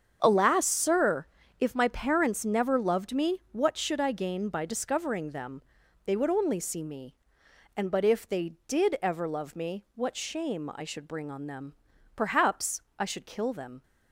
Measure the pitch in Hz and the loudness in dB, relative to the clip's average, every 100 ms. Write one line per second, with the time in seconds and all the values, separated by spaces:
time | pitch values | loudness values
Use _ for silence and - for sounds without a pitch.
0 | _ _ 233 196 208 349 - - - 349 | _ _ 4 6 6 4 2 0 2 4
1 | 254 147 - _ _ _ 247 247 240 - | 4 2 -6 _ _ _ -2 2 0 2
2 | 240 320 294 202 214 214 247 262 190 185 | 0 2 2 0 0 2 2 2 2 0
3 | 208 262 320 370 _ 214 302 - - 285 | 0 -2 0 -2 _ 0 0 0 -4 0
4 | 277 208 185 185 208 170 160 226 - 285 | 0 0 -2 -2 -2 -4 -4 -6 -2 -2
5 | 339 202 151 143 127 135 _ _ _ _ | 0 -4 -4 -8 -8 -12 _ _ _ _
6 | - 196 294 381 370 190 - 175 156 139 | -2 0 2 2 2 -2 -4 -6 -8 -10
7 | 127 _ _ _ _ _ _ - 190 190 | -14 _ _ _ _ _ _ -4 0 4
8 | 208 226 - 190 170 165 - 285 403 311 | 4 4 0 -2 -2 -8 -2 2 2 2
9 | 185 165 170 151 156 165 165 196 _ - | -2 0 -2 -2 -6 -6 -4 -6 _ -4
10 | 247 - - 311 330 180 147 - 156 - | -4 -2 -6 -4 -4 -4 -4 -8 -8 -10
11 | 147 160 147 139 143 135 139 - _ _ | -8 -8 -6 -8 -8 -8 -12 -16 _ _
12 | _ - 214 262 269 - - - _ - | _ -4 0 4 2 0 -6 -6 _ -6
13 | 196 180 - - 233 202 127 127 _ _ | -6 -6 -10 -4 -4 -4 -10 -14 _ _
14 | _ | _